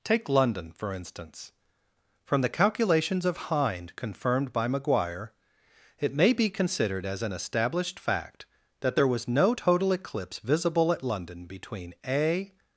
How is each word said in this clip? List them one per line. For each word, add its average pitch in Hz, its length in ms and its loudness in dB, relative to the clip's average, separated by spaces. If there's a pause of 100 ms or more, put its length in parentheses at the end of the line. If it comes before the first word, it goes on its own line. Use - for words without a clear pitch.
Take 226 240 2
London, 117 440 2
for 98 220 -4
instance. 90 580 -12 (720)
From 139 180 0
the 123 80 2
calculations 185 760 2
of 175 120 0
Hind, 101 580 -2
confirmed 123 580 -2
by 113 140 0
Maguire, 110 680 0 (680)
it 131 140 -2
may 175 200 4
be 220 160 2
considered 101 560 -2
as 98 160 -4
an 110 100 -2
established 123 680 -2
fact 85 460 -4 (340)
that 127 180 0
there 139 120 4
was 120 200 0
no 156 260 4
total 190 400 2
eclipse 143 480 -6
visible 165 520 2
at 160 120 -2
London 90 420 -4
between 92 480 -10 (120)
A. 160 460 -2 (240)